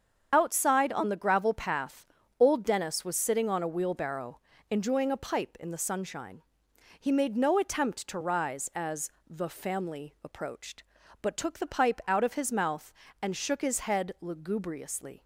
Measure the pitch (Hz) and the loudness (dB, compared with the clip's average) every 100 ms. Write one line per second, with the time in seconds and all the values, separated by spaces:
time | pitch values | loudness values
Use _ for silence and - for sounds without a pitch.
0 | _ _ _ 294 339 - 302 262 277 - | _ _ _ 4 4 2 4 4 4 2
1 | 214 190 202 190 214 220 190 151 135 - | 0 0 2 4 2 0 -2 -2 -2 -12
2 | - _ _ _ 254 294 202 202 160 - | -20 _ _ _ 6 6 2 2 0 -4
3 | 185 165 - 220 226 190 170 165 180 175 | -4 -2 2 2 2 0 0 0 0 0
4 | 143 139 123 - _ - _ 214 202 269 | -4 -4 -8 -14 _ -20 _ -2 2 2
5 | 269 269 - 294 156 - 170 165 - 190 | 2 -2 -2 -2 -2 -8 -8 -6 -4 -4
6 | 185 156 110 95 _ _ _ _ - - | -4 -8 -12 -16 _ _ _ _ -20 -6
7 | 277 277 277 214 269 381 - - 262 - | 2 2 2 2 4 4 2 0 0 -2
8 | - 185 165 175 151 139 - 170 160 156 | -8 -6 0 0 0 -4 -6 -4 -4 -4
9 | - _ _ 160 170 - 190 190 175 151 | -6 _ _ -6 -6 -4 -4 -2 -2 -6
10 | 147 _ - - 151 - - - _ _ | -10 _ -18 -8 -8 -8 -14 -16 _ _
11 | - - 208 - 330 - 311 - 254 233 | -20 -4 -4 -2 -6 -4 -6 2 2 2
12 | - 190 240 - 269 226 170 151 - _ | 0 2 2 0 -2 0 0 -2 -10 _
13 | - _ 202 185 - 285 226 202 - 196 | -20 _ -6 -4 -2 -2 0 -2 0 0
14 | 185 - 175 165 160 214 180 151 135 - | 0 -8 -8 -8 -4 -4 -2 -8 -8 -8
15 | 135 135 | -10 -14